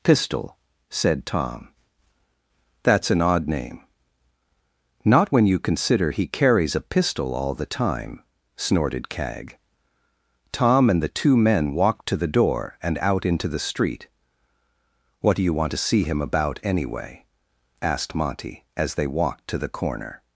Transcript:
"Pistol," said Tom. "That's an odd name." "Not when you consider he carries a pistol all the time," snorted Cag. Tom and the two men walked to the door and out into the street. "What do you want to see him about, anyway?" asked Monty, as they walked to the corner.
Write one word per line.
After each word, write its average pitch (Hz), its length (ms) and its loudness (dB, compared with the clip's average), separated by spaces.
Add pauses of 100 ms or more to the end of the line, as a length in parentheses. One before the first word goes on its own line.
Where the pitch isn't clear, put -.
"Pistol," - 540 0 (320)
said 78 360 0
Tom. 62 440 -4 (1120)
"That's 104 280 4
an 87 100 4
odd 85 260 2
name." 67 380 -6 (1200)
"Not 135 260 4
when 117 140 4
you 92 140 4
consider 90 500 0
he 82 180 -2
carries 110 480 2
a - 120 -4
pistol 69 480 -2
all 67 180 -2
the 73 140 -6
time," 58 560 -4 (320)
snorted 71 540 -2
Cag. 57 480 -8 (920)
Tom 127 380 4
and 87 140 2
the - 120 -6
two 135 220 4
men 98 360 2
walked 95 340 0
to 98 100 -2
the 82 100 -2
door 73 540 0
and 82 160 -2
out 95 280 0
into 87 220 0
the 73 120 -4
street. - 480 -4 (1120)
"What 101 160 4
do 98 60 0
you 87 100 2
want 78 180 0
to - 60 -4
see - 260 2
him 76 160 -2
about, 73 440 -2
anyway?" 60 640 -4 (540)
asked - 360 -4
Monty, 73 500 -6 (100)
as 78 200 -2
they 76 120 -2
walked 71 420 -4
to 82 100 -4
the 69 100 -6
corner. 57 540 -8 (120)